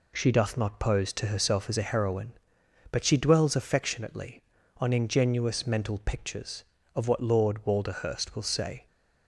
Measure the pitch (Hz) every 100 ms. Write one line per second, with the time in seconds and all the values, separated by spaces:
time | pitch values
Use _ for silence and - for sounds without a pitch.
0 | _ - 131 117 101 - 107 - 120 101
1 | 95 - 107 104 - 101 - 107 98 117
2 | 98 95 113 - _ _ _ _ - 120
3 | - 143 139 160 151 135 - 139 - -
4 | 110 107 92 - _ _ _ - 123 123
5 | 113 139 123 123 117 - - 110 107 104
6 | - - - 104 - - _ _ _ -
7 | 120 117 117 113 107 107 107 101 98 -
8 | 80 - - - - - 92 - _ _
9 | _ _